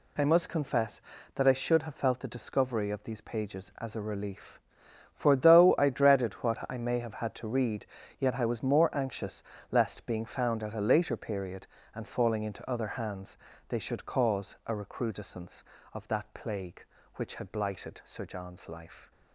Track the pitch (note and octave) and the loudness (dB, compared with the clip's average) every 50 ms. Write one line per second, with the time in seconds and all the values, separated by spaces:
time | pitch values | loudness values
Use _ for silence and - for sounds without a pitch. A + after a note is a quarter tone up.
0 | _ _ _ - C#3+ C#3+ D#3+ F3 - - - E3 C#3+ - - B2 A2+ A2 - - | _ _ _ 0 2 4 4 4 2 2 -2 -2 -2 2 0 0 0 0 -4 -8
1 | _ - - - - - _ - C3 C3+ C3 - - - E3 D#3+ C#3+ D3 - - | _ -12 -20 -20 -20 -12 _ 4 4 4 6 4 2 2 2 2 2 -2 -6 0
2 | - C3 B2+ - - A#2 - A#2 - - - C3+ C3 B2+ B2 A2 G#2 G2+ G#2 G2+ | 2 0 2 0 -4 -8 -6 -6 -6 -2 0 0 0 2 0 -2 0 0 -2 -4
3 | - - A2 - _ - - A2 G#2+ G2+ - F#2+ F#2+ - _ - - A2+ - A2+ | -4 -8 -8 -8 _ -6 -4 -4 -4 -4 -6 -8 -10 -10 _ -10 -8 -6 -6 -4
4 | G2+ G#2+ G#2 G2+ G2+ G2+ F#2+ - - - - - _ _ _ _ - - - - | -4 -4 -4 -4 -4 -6 -8 -10 -14 -18 -18 -20 _ _ _ _ -20 -20 -20 -20
5 | - _ _ - - D3+ C#3 C3+ C3+ E3 E3 E3+ F3+ F#3 - - C#3+ C#3+ B2 - | -20 _ _ 2 4 4 4 8 8 10 10 10 10 8 6 4 2 2 2 6
6 | C#3+ C#3+ C#3 C3 B2+ G#2+ - - - A#2 A2+ - - - C3+ A#2+ A#2 A#2+ B2 B2 | 6 6 6 6 4 -2 -2 -2 -2 -2 -2 -2 -6 -8 -6 -4 -2 -2 -2 -2
7 | A#2 A2+ G2+ - A#2+ - - - - G#2+ A#2 C3+ C3 A#2 G#2+ G2+ - _ - - | -2 -6 -6 -6 -6 -6 -6 -6 -6 -2 0 0 0 0 -2 -4 -8 _ -20 -20
8 | - - - _ C3+ C3 A#2+ B2 B2 A2+ A#2+ A#2 - C3 C#3 D3+ E3 - - D3 | -20 -20 -8 _ -2 -2 0 0 0 0 0 -2 0 2 4 4 4 4 2 -2
9 | C3+ C3+ - - A2 G2 - - _ - - - - _ - B2 A2+ - - - | -4 -2 -4 -6 -6 -6 -6 -8 _ -14 -20 -20 -12 _ 4 4 4 4 0 -4
10 | _ - A#2 A2 A2+ - - - B2 A#2+ A#2 A2 A2 G#2+ G#2+ A2 G2+ A2 C3+ E3 | _ -4 -4 -4 -4 -4 -4 -2 0 0 0 -2 -4 -6 -4 -2 4 4 4 4
11 | F3 - C3 - - - G#2+ G2 G2 F#2 F#2 F#2+ - _ - - - _ _ A#2+ | 4 0 -4 -6 -4 -4 -4 -4 -4 -4 -8 -10 -12 _ -20 -20 -20 _ _ -10
12 | G#2+ - - - A#2+ A#2 A2+ G#2+ A2 G#2+ G2+ - - - B2+ A2+ A2 G2+ - - | -10 -6 -2 0 2 2 2 0 -4 -6 -6 -8 -6 -6 -4 -4 -4 -6 -4 -6
13 | A2+ G#2+ G2+ F#2+ G2 - - _ - - - - _ _ B2+ A2+ - - B2 G#2 | -6 -6 -6 -8 -8 -12 -12 _ -18 -20 -20 -20 _ _ -4 -4 -2 -4 -4 -6
14 | - - - C#3 B2 A2+ G#2 G2 G2+ - - _ _ - A2 G#2 G#2 _ - - | -8 -4 0 2 2 2 2 0 -2 -6 -10 _ _ -6 -6 -6 -6 _ -6 -4
15 | B2+ A2+ G#2 - G2+ - - F#2 F2 F2 - - - - - - - - - A2 | -4 -4 -4 -4 -6 -6 -6 -6 -8 -8 -10 -12 -12 -14 -20 -20 -20 -12 -12 -12
16 | - - A2+ G#2+ - _ _ - - A#2+ G#2 G2 F#2 F2 - - - _ _ _ | -4 -4 -4 -4 -4 _ _ -10 -6 -6 -4 -4 -6 -10 -12 -16 -20 _ _ _
17 | _ _ _ - A#2+ - - - G#2+ F#2 - G#2+ G#2 G2+ G2 - - - - - | _ _ _ -8 -6 -6 -6 -10 -10 -8 -4 -2 -2 -2 -4 -6 -10 -12 -12 -12
18 | _ - - - G2+ - - F#2 F2+ F2+ F2+ - - - E2 E2 E2 E2 - - | _ -10 -8 -8 -8 -8 -8 -10 -10 -10 -10 -12 -10 -10 -10 -12 -12 -14 -18 -20
19 | - _ _ _ _ _ | -20 _ _ _ _ _